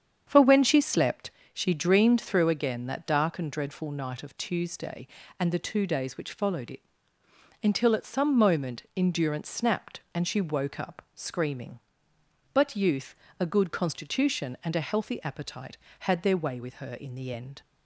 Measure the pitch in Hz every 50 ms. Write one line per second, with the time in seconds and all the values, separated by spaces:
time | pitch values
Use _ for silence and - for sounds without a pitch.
0 | _ _ _ _ _ _ - 285 269 247 269 277 269 - - 294 285 - - 180
1 | 143 123 - - - - _ _ _ _ _ - - 190 175 147 - 170 190 202
2 | 214 233 240 226 - - - 185 165 165 165 147 - 135 120 120 123 127 135 -
3 | - - 156 147 151 170 - - 170 147 - 151 143 143 - - 165 147 147 143
4 | 135 127 127 123 - - - - - - 175 175 175 170 - - - - - -
5 | 135 _ - - - - - _ - 170 165 170 - - - 208 202 175 170 135
6 | 131 131 - - - - - - 202 202 185 143 120 113 127 - _ _ _ _
7 | _ _ _ _ _ _ _ _ _ _ _ _ - 208 196 - 240 233 220 202
8 | - - - 254 285 302 285 240 220 202 170 147 135 127 120 - - _ _ 185
9 | 185 185 165 170 160 156 151 151 - - - - 233 240 185 - - - - -
10 | _ _ _ 170 175 - - 208 185 151 156 139 135 143 - - - - - -
11 | _ _ _ - - - - 185 160 147 139 123 117 - - 120 _ _ _ _
12 | _ _ _ _ _ _ _ _ _ _ _ 269 294 294 - 208 196 180 143 135
13 | - - - _ _ - - _ 185 160 202 208 196 170 - - 180 165 - -
14 | 151 - - - 269 277 - - 147 127 127 - - 170 160 165 143 - - 214
15 | 214 - 247 - - 151 - - 143 - - 120 131 - - _ _ - - _
16 | - - 185 170 - 202 190 180 151 139 127 123 120 127 - - 135 127 123 -
17 | - 131 123 131 131 127 123 117 123 135 139 - _ _ _ _ _